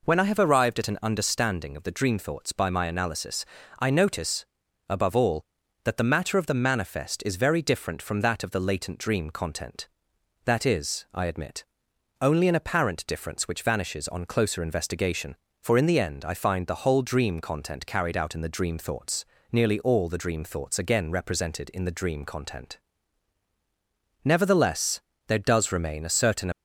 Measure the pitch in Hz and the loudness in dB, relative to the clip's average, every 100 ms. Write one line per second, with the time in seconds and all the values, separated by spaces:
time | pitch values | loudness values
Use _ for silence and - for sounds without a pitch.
0 | - 170 196 214 180 135 123 117 113 104 | 2 2 4 4 6 6 4 2 -4 -2
1 | 110 107 - - 113 90 78 73 92 - | 0 0 0 0 0 0 -6 -6 -8 0
2 | 131 107 - 71 - - 95 90 87 87 | 0 0 -4 -8 -8 0 0 2 0 -2
3 | 90 78 - - - - - - 131 143 | -2 -4 -6 -8 -10 -18 -20 -4 2 4
4 | 196 - 80 - - _ _ _ - 95 | 4 2 -4 -6 -8 _ _ _ -6 0
5 | 98 120 113 78 _ _ _ _ - - | 2 4 2 0 _ _ _ _ -4 0
6 | 120 151 180 202 160 131 127 127 90 - | 2 2 2 0 2 0 2 0 -2 -8
7 | 67 - 104 92 131 165 147 123 - 80 | -8 -6 -6 0 2 2 2 0 -2 -8
8 | - 104 117 110 92 95 92 98 - 85 | -4 0 0 0 -2 -2 0 -2 -4 -6
9 | 110 104 78 - 87 76 67 - - _ | -2 -2 -2 -6 -6 -6 -10 -12 -16 _
10 | _ _ _ _ - 117 139 90 71 - | _ _ _ _ -2 2 2 0 -2 -8
11 | - 92 87 82 69 - - _ _ _ | -8 -4 -2 -4 -8 -10 -16 _ _ _
12 | _ _ 135 165 180 165 - 175 123 82 | _ _ 2 4 4 2 0 0 0 -2
13 | - 78 - - - 87 - 110 87 78 | -6 -6 -6 -6 -6 -2 0 0 -2 -6
14 | - 87 87 - 107 - 82 85 - 87 | -6 -6 -2 0 0 0 -2 -2 -4 -2
15 | 92 85 71 67 _ _ - 117 160 160 | 0 -2 -6 -12 _ _ 2 4 6 4
16 | 87 71 76 92 107 92 87 87 131 135 | 2 -4 -8 -2 0 0 -2 0 4 4
17 | 123 127 117 82 - 78 - 69 - 101 | 4 2 2 -2 -4 -8 -8 -10 -4 -2
18 | 87 87 78 82 80 - 87 82 - 69 | 0 -2 -2 -4 -4 -2 -2 -2 -6 -8
19 | - - - _ _ 120 113 107 127 120 | -6 -8 -8 _ _ 2 2 2 2 2
20 | 85 87 90 80 78 76 69 - 90 113 | 2 -2 -4 -6 -6 -8 -4 -4 0 0
21 | 80 90 - 92 85 - 71 92 90 82 | 2 -4 -2 -2 -2 -6 -10 -4 -4 -2
22 | 92 76 71 78 71 64 62 - _ _ | -4 -4 -8 -10 -10 -12 -14 -20 _ _
23 | _ _ _ _ _ _ _ _ _ _ | _ _ _ _ _ _ _ _ _ _
24 | _ _ 131 170 190 185 107 78 - - | _ _ 2 4 6 6 6 2 -4 -4
25 | _ _ - 110 101 113 - 90 82 78 | _ _ -2 0 4 4 4 0 -2 -4
26 | 82 - 120 101 92 - | -2 2 4 2 -2 -4